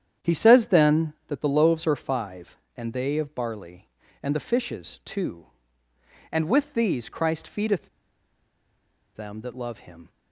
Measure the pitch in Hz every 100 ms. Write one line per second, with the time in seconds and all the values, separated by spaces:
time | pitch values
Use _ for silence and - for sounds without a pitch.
0 | _ _ - 170 220 247 214 175 151 156
1 | 160 - _ 143 147 143 160 160 160 143
2 | - 131 101 92 85 _ _ - 117 120
3 | 135 151 143 - 117 107 87 87 _ _
4 | _ _ 143 143 - 254 - 104 85 -
5 | - - 165 85 80 _ _ _ _ _
6 | _ - - 160 160 269 - 226 220 131
7 | - - 160 165 - - 214 190 - _
8 | _ _ _ _ _ _ _ _ _ _
9 | _ - 104 104 120 123 120 117 - 85
10 | 82 _ _